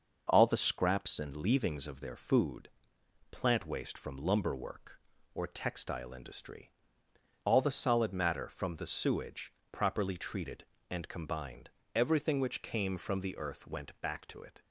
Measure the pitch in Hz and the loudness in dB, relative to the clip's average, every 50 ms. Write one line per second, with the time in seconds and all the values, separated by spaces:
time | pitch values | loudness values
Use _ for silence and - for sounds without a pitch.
0 | _ _ _ _ _ - - 98 113 113 113 - - - - - 92 90 95 98 | _ _ _ _ _ 4 8 8 8 8 6 2 2 0 2 4 4 4 4 2
1 | - - - - 80 71 67 76 76 98 127 135 117 90 76 71 69 73 69 71 | 0 0 0 0 0 -2 -4 -2 2 2 2 4 2 0 -2 -2 -4 -6 -6 -6
2 | 76 64 62 - - - 143 123 92 71 64 57 - - _ _ _ _ _ _ | -8 -8 -8 -10 0 4 4 4 4 4 -2 -8 -14 -18 _ _ _ _ _ _
3 | _ _ _ _ - - - - - 123 120 113 - 78 71 65 65 - - - | _ _ _ _ -20 -20 -10 -2 0 2 2 0 0 -2 -4 -4 -4 -8 -10 -8
4 | - 76 67 67 71 85 101 107 90 85 69 65 62 50 - - - - - _ | -8 -8 -8 -2 0 2 2 4 2 0 -2 -2 -6 -8 -10 -12 -16 -20 -20 _
5 | _ _ _ _ - _ _ 87 87 - - - - 127 - - - - 71 64 | _ _ _ _ -20 _ _ -6 -6 -4 -6 -4 -4 -4 -4 -4 -4 -4 -4 -4
6 | 62 62 64 64 - - - - - - - 50 - - _ _ _ _ _ _ | -4 -8 -10 -10 -10 -10 -12 -12 -12 -12 -12 -12 -14 -20 _ _ _ _ _ _
7 | _ _ _ _ _ _ _ _ _ 104 110 131 131 147 - - - 131 120 120 | _ _ _ _ _ _ _ _ _ 4 4 6 6 4 0 2 2 4 4 4
8 | 117 98 95 92 90 87 82 69 62 60 - - 101 90 85 80 85 - - - | 4 2 2 2 2 2 2 0 -4 -8 -4 -2 -2 -2 -2 -4 -4 -4 -2 0
9 | - 143 117 78 64 60 - - - - _ _ _ _ - - 104 98 - - | 2 2 2 2 -2 -4 -8 -10 -12 -12 _ _ _ _ -2 0 0 2 2 2
10 | 101 95 92 87 - - - 101 82 67 65 - - _ _ _ _ _ 90 87 | 0 0 -2 -4 -6 -4 -4 -4 -4 -4 -8 -10 -14 _ _ _ _ _ -4 -4
11 | 78 - - 87 82 76 85 78 73 67 60 - - - _ _ _ _ _ 113 | -4 -4 -6 -6 -2 -2 -2 -2 -2 -6 -10 -12 -16 -20 _ _ _ _ _ 0
12 | 123 139 160 147 - - 147 139 131 123 - - - - - 110 101 95 95 87 | 4 4 4 2 2 2 2 2 0 0 -2 -6 -6 -4 -2 0 0 0 -2 -2
13 | - - 98 98 92 95 - - 76 73 69 - - - 78 76 73 - - _ | -2 -2 -2 0 -2 -4 -4 -4 -6 -6 -6 -8 -10 -8 -6 -6 -6 -10 -10 _
14 | - 78 76 - - - - 52 50 - _ - _ _ | -6 -6 -4 -6 -10 -14 -14 -14 -14 -14 _ -20 _ _